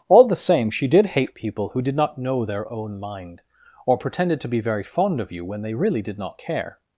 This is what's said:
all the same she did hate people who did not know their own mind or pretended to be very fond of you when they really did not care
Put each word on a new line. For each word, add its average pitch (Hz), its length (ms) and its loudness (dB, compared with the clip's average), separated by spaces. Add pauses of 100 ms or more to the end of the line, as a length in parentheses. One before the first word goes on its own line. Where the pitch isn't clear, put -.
all 226 160 12
the 208 100 0
same 131 340 2
she - 180 -2
did 190 200 6
hate - 260 -2
people 104 360 -6
who 127 120 -4
did 135 140 -4
not 151 220 -2
know 127 280 -2
their 101 260 -6
own 107 280 -10
mind 95 420 -12 (440)
or 127 120 4
pretended 165 440 -2
to 139 60 -8
be 120 120 -2
very 107 240 -4
fond 175 360 -2
of 101 120 -8
you 87 140 -10
when 101 160 -8
they 110 120 -6
really 143 280 -2
did 101 160 -8
not 95 220 -10
care - 420 -8 (180)